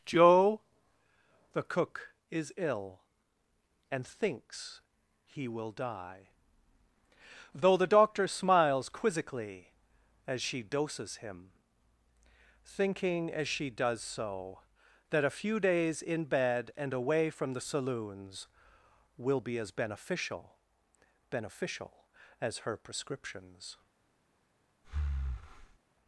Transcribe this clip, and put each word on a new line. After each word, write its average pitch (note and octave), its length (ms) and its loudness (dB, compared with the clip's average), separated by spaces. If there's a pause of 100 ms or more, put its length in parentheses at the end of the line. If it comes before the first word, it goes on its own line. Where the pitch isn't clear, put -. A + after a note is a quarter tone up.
Joe, F3+ 560 8 (920)
the D#3 80 -2
cook, - 520 -4 (180)
is D#3+ 260 -4
ill, G#2 440 -4 (920)
and C3 140 -4
thinks - 760 -6 (440)
he C3+ 220 -8
will A2+ 240 -6
die, G2 580 -10 (1200)
though F3+ 240 6
the F3+ 100 4
doctor G#3 400 6
smiles D#3+ 640 4
quizzically A2+ 840 -4 (520)
as C3 160 -4
she B2+ 220 -6
doses C#3 540 -4
him, F#2 340 -14 (1120)
thinking F3+ 680 -2
as D3+ 160 -4
she C#3+ 220 -4
does A#2+ 320 -2
so F#2+ 580 -8 (520)
that D3 140 4
a C#3 40 4
few G#3+ 300 -2
days E3+ 420 2
in E3 240 -2
bed B2 500 0
and C#3 180 -4
away D#3 360 2
from C#3 240 -4
the B2 80 -6
saloons G#2+ 840 -6 (720)
will C3 240 0
be A#2+ 160 -6
as G#2+ 140 -6
beneficial G#2 840 -6 (720)
beneficial - 760 -8 (360)
as A2+ 180 -4
her A2+ 180 -4
prescriptions. - 1040 -14 (2250)